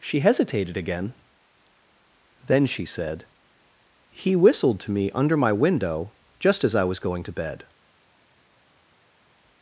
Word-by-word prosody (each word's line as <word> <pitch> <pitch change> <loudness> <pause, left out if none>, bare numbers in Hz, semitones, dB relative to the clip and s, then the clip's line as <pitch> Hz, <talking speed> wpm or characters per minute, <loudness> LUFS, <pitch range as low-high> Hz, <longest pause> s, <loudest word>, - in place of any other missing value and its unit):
She - - -2
hesitated 95 -4 +2
again. 90 +4 -5 1.3
Then 135 +2 +4
she 120 -8 -4
said: - - -5 0.8
"He 190 0 -2
whistled 145 - +5
to - - -8
me 100 -1 -1
under 150 +5 +1
my 125 -7 +3
window 100 - 0 0.3
just 195 +1 +2
as 115 - +1
I 105 - +3
was 90 +1 -3
going 90 -1 -5
to - - -11
bed." - - -8
105 Hz, 125 wpm, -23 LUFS, 90-140 Hz, 1.3 s, whistled